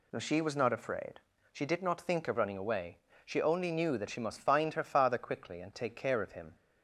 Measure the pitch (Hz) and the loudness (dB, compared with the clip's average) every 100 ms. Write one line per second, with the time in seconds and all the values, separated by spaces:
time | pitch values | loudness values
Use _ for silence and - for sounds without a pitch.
0 | _ 117 - 151 156 143 127 113 - 90 | _ -8 0 0 2 2 2 2 -4 -6
1 | - - _ _ _ - 139 175 185 170 | -6 -14 _ _ _ -6 -2 0 0 -2
2 | - 170 131 113 101 98 101 104 87 - | 0 0 0 0 0 0 -2 -2 -4 -12
3 | _ - - 151 156 175 180 160 165 123 | _ -20 -4 2 2 2 0 0 0 0
4 | 101 - 110 - - 143 156 160 143 147 | -2 -4 -6 -2 4 4 4 -2 2 4
5 | 131 120 - 135 - 87 90 - 117 117 | 4 2 -4 -8 -8 -12 -12 -6 -8 -4
6 | 135 123 92 92 80 - _ _ | -2 0 -2 -8 -14 -18 _ _